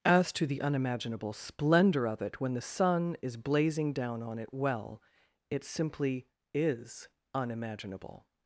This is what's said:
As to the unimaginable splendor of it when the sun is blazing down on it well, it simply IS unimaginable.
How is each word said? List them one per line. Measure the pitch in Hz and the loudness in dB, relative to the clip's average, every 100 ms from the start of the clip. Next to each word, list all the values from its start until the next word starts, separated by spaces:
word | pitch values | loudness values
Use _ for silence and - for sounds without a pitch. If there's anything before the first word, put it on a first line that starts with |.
As | 175 180 180 | 8 6 4
to | - 151 | 0 -2
the | 139 | 0
unimaginable | 143 139 131 120 117 113 107 | 0 0 0 -2 -4 -4 -6
splendor | 107 - - 147 170 196 147 117 | -8 -12 -2 4 8 8 4 0
of | 110 | -2
it | 104 - | -6 -4
when | 131 | -4
the | 123 | -2
sun | - - 185 175 170 160 | -6 0 2 2 0 -4
is | 131 117 | -8 -6
blazing | 139 147 160 156 151 | 0 2 2 2 -2
down | 135 123 117 | -2 -4 -4
on | 117 113 | -6 -8
it | 113 | -8
well, | 135 139 117 110 107 _ _ _ _ _ | -2 -2 -2 -6 -14 _ _ _ _ _
it | 139 | -6
simply | - - 160 - 143 127 - _ _ | -6 -2 -2 0 -2 -2 -8 _ _
IS | 143 160 120 - - - _ _ | 0 0 -2 -8 -16 -20 _ _
unimaginable. | 135 123 113 113 107 104 95 - - _ _ | -4 -4 -4 -6 -6 -8 -10 -12 -16 _ _